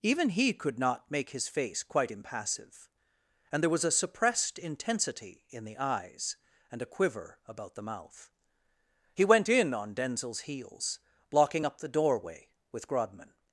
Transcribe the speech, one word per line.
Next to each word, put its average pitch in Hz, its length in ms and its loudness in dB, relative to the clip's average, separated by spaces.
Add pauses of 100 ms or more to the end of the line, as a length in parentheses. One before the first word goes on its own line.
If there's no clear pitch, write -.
Even 285 260 4
he 220 240 4
could 123 260 -4
not 127 320 0
make 147 180 -2
his - 180 -6
face 120 360 -2
quite 131 280 0
impassive, - 800 -8 (640)
and 151 100 0
there 165 80 4
was 165 140 2
a 160 80 2
suppressed - 680 0
intensity 156 920 -6
in 117 140 -10
the 107 140 -12
eyes 120 580 -4 (360)
and 117 80 -10
a 120 60 -4
quiver 117 600 -2
about 104 280 -12
the 107 80 -10
mouth. 104 480 -10 (840)
He 185 100 4
went 214 240 8
in 214 260 4
on 104 200 -6
Denzil's 123 480 -4
heels, - 580 -10 (300)
blocking 147 360 4
up - 140 -4
the 151 100 -8
doorway 120 600 0 (220)
with 113 160 -10
Grodman. 110 460 -4 (200)